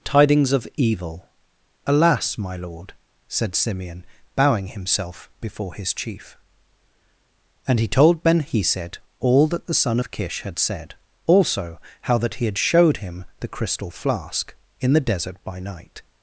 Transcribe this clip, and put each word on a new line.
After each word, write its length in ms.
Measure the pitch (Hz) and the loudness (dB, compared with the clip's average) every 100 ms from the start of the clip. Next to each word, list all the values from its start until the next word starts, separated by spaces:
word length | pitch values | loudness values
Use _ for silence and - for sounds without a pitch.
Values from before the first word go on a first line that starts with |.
"Tidings 480 | - 143 147 147 131 | 4 4 6 6 4
of 160 | 135 - | 0 -2
evil, 540 | - 117 98 85 85 _ _ _ _ _ _ - | 0 2 2 -4 -10 _ _ _ _ _ _ 0
alas, 500 | 147 170 131 - - | 4 4 2 -2 -6
my 180 | 95 | -6
lord," 380 | 90 87 82 95 - _ _ _ | -6 -8 -10 -14 -20 _ _ _
said 280 | - 110 | -4 -2
Simeon, 500 | - 120 95 90 85 - - - | -2 -2 -4 -6 -12 -16 -20 -8
bowing 320 | - 143 110 95 | 0 2 2 -4
himself 640 | 104 95 - 90 - - _ | -8 -4 -4 -4 -10 -20 _
before 340 | 110 - 95 | -10 -6 -8
his 200 | - 95 | -6 -8
chief. 440 | - - 101 - - _ _ _ _ _ _ _ _ _ _ _ _ - | -6 -8 -10 -14 -20 _ _ _ _ _ _ _ _ _ _ _ _ 0
And 120 | 120 | 2
he 80 | 110 | 2
told 360 | - 156 165 | 6 6 6
Ben 160 | 165 165 | 2 2
Hesed 600 | 143 113 95 95 87 - _ _ | 2 0 0 -2 -6 -12 _ _
all 280 | 127 131 151 | 4 4 4
that 200 | 170 - | 0 -4
the 60 | |
son 260 | 165 123 117 | -2 0 0
of 140 | 123 | -2
Kish 320 | - 90 - | -6 -6 -6
had 160 | 101 87 | -8 -4
said; 360 | - 90 78 - _ _ - | -4 -4 -10 -20 _ _ 4
also 520 | 190 180 - 87 82 - - | 4 4 -2 -8 -12 -20 -10
how 140 | - 120 | 0 2
that 160 | 113 | 0
he 100 | - | -2
had 120 | 113 101 | -4 -2
showed 420 | - 170 170 127 | 2 4 4 2
him 260 | 95 87 - - | -6 -10 -14 -10
the 80 | 113 | -10
crystal 420 | - 107 - 90 | -6 -6 -4 -8
flask 640 | - 143 110 82 - - - _ _ | -6 -4 -4 -4 -8 -8 -16 _ _
in 120 | 127 | 2
the 80 | 151 | 2
desert 420 | 127 92 95 92 | 2 -2 -4 -10
by 140 | - 92 | -12 -8
night. 440 | 95 87 - - _ _ | -10 -10 -16 -20 _ _